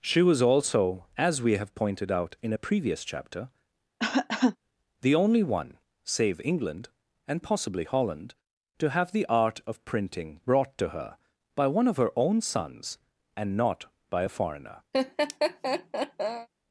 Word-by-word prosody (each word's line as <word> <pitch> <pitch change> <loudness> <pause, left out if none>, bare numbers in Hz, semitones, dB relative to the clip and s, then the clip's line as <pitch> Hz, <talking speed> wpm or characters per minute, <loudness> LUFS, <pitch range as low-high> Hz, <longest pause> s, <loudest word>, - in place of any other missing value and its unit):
She 170 +1 +5
was 170 -7 +6
also, 120 -9 +4
as 160 -6 +2
we 110 -3 +4
have 105 0 -8
pointed 100 -2 -2
out 90 -3 -1
in 110 -1 -2
a 110 - 0
previous 205 - -1
chapter, - - -8 1.5
the 130 +3 +5
only 210 +6 +6
one, - - -3 0.2
save - - +1
England, - - -2 0.4
and 155 +4 -3
possibly 210 -3 -1
Holland, 130 -2 -2 0.4
to 155 - +1
have 180 +2 +1
the 215 -3 +1
art 110 -1 +3
of 115 - -8
printing 90 -8 -5
brought 135 +1 +3
to - - 0
her - - -10 0.4
by 140 -1 +4
one 230 - +4
of 230 - 0
her - - +4
own 225 +2 +4
sons 85 - -4 0.4
and 100 -1 -3
not 120 0 0 0.2
by - - 0
a - - 0
foreigner. - - -6
130 Hz, 145 wpm, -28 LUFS, 105-175 Hz, 1.5 s, was